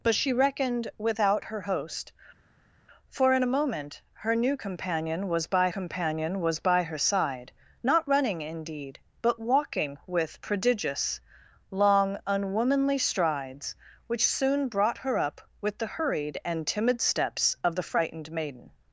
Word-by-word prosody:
But 230 -1 +4
she 270 +2 +2
reckoned 255 -3 +1
without 210 -2 +2
her 215 -1 -6
host; 195 -1 -4 1.0
for 260 -1 +4
in 260 - +3
a 250 0 +1
moment 240 - -2
her 225 +1 -1
new 255 +5 +2
companion 180 -4 -3
was 170 -1 0
by 185 -1 +4
companion 175 -1 -3
was 165 -1 0
by 180 -1 +4
her 165 -3 -5
side, 140 -7 +1 0.3
not 310 +5 +4
running, 265 - +2
indeed, 155 -3 -8 0.2
but 235 0 +2
walking 225 - 0
with 170 -3 -2
prodigious 205 - 0 0.5
long 200 0 +4
unwomanly 230 +8 +1
strides, 145 - -1 0.3
which 235 -1 +2
soon 275 +1 +2
brought 215 0 +1
her 265 -1 -1
up 145 - -2 0.2
with 210 0 -2
the 225 - -2
hurried 215 - -2
and 165 -3 -3
timid 235 +5 +1
steps - - +3
of 175 -2 +2
the 180 - -1
frightened 160 -1 -2
maiden. 150 -7 -6
195 Hz, 145 wpm, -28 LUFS, 160-240 Hz, 1.0 s, But